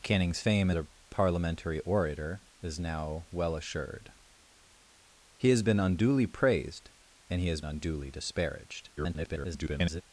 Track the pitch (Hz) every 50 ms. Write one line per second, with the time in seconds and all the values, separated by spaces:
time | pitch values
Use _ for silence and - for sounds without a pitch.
0 | - - 107 95 90 87 85 - - 113 107 101 98 90 87 82 76 - - -
1 | - - - - 98 92 87 87 85 85 85 - - 85 80 76 - 85 98 104
2 | 87 76 73 73 76 78 90 98 - - - - - 87 76 82 87 82 80 78
3 | 78 76 78 82 85 - - 87 85 85 80 76 - - - 82 69 - - -
4 | - - - - - - - - - - - - - - - - - - - -
5 | - - - - - - - - - 127 127 117 101 92 95 101 95 92 92 82
6 | 107 123 139 135 120 - - - - 131 113 73 - - - - - - - -
7 | - - - - - - 87 90 90 87 82 76 76 76 76 76 80 82 78 73
8 | 69 69 - 73 - - - - 87 71 - - - - - - - - - -
9 | 76 85 82 78 80 - 80 76 71 76 78 71 80 76 76 71 87 82 80 87
10 | - -